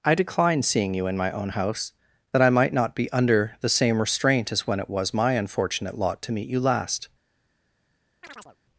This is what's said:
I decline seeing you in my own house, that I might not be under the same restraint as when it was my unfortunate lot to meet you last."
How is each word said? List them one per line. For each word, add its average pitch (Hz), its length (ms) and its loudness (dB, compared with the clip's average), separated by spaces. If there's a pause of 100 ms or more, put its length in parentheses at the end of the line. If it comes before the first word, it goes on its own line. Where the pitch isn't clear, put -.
I 151 120 4
decline 170 480 0
seeing 98 300 0
you 92 140 0
in 95 100 -2
my 92 140 0
own 101 180 -6
house, 98 440 -4 (400)
that 127 100 4
I 127 80 8
might 123 240 4
not 120 220 -2
be - 160 -4
under 117 500 2
the 123 80 -2
same 117 300 2
restraint 120 520 0
as - 140 -4
when 101 140 -2
it 95 100 -8
was 98 240 -2
my 117 200 2
unfortunate 98 640 -4
lot 95 260 -2
to - 80 -8
meet 110 160 -4
you 127 120 -2
last." 123 500 -2 (1700)